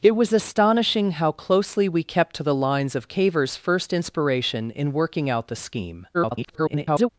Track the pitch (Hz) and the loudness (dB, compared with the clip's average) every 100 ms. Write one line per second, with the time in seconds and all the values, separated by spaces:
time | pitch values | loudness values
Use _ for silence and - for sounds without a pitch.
0 | 208 226 226 220 - - 208 226 226 220 | 6 4 2 2 0 2 4 4 2 0
1 | 202 156 160 - - 190 202 - 196 170 | 0 0 -2 -2 2 2 2 0 0 0
2 | 156 180 165 - 147 139 135 139 139 131 | 0 0 0 0 -2 0 2 0 -2 -4
3 | - - 190 165 131 - - 180 - 175 | -6 0 0 2 -2 -4 -2 -2 0 -4
4 | 170 - 147 127 120 117 113 110 143 139 | -2 -2 0 0 -2 -4 -6 -4 -2 0
5 | 160 165 139 117 - 117 - 120 87 85 | -2 -2 -2 -2 -4 -10 -8 -8 -8 -10
6 | 92 - 113 117 - - 156 147 143 151 | -6 -2 -2 -4 -8 -4 -2 -2 0 2
7 | 233 | 2